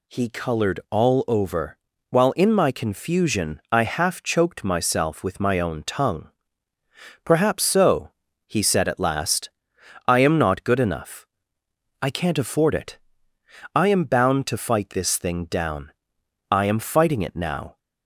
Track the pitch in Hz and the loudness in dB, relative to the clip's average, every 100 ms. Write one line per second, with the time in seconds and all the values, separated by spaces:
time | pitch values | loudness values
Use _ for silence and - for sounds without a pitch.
0 | _ - 120 - - 113 104 87 - 104 | _ -6 -6 -6 -4 0 0 -2 -4 2
1 | 123 131 - 110 95 85 73 - _ _ | 2 2 2 0 0 -4 -6 -12 _ _
2 | _ 123 127 135 202 214 151 - 113 95 | _ 2 4 4 2 4 0 -2 -6 -6
3 | - 180 170 110 78 78 _ 117 113 - | -4 0 0 0 -4 -8 _ 0 0 -2
4 | 180 - - - 175 - 101 85 - 95 | -2 -2 -4 0 0 -2 -4 -2 -2 -2
5 | 80 - 95 - 98 92 85 78 - - | -4 -4 -8 -2 0 0 -2 -4 -8 -2
6 | 135 78 78 _ _ _ _ _ _ _ | -2 -4 -10 _ _ _ _ _ _ _
7 | - _ - 165 208 - - 190 170 78 | -20 _ 2 2 2 0 0 4 4 2
8 | - _ _ _ _ 110 98 101 87 - | -4 _ _ _ _ -2 0 2 0 -2
9 | 90 76 82 - - _ _ _ - - | -2 -2 -4 -6 -6 _ _ _ -20 -8
10 | - 123 139 160 107 95 - 123 117 69 | 2 4 4 4 2 2 0 2 2 -2
11 | - - _ _ _ _ _ _ _ _ | -8 -20 _ _ _ _ _ _ _ _
12 | 139 - 180 151 120 - 156 82 - - | -4 -2 -2 -2 -2 0 2 0 -6 -20
13 | _ _ _ _ _ - - 147 190 196 | _ _ _ _ _ -20 -6 0 2 2
14 | 139 127 127 139 135 113 - 110 98 95 | 2 2 4 2 -2 -6 -2 -2 -2 -4
15 | 87 - 90 87 82 92 82 76 73 _ | -4 -4 -4 -4 -4 -4 -4 -6 -12 _
16 | _ _ _ _ _ 98 101 110 - 160 | _ _ _ _ _ 0 2 -2 0 2
17 | 165 127 85 - 82 71 - _ _ _ | 2 0 -4 -4 -6 -6 -10 _ _ _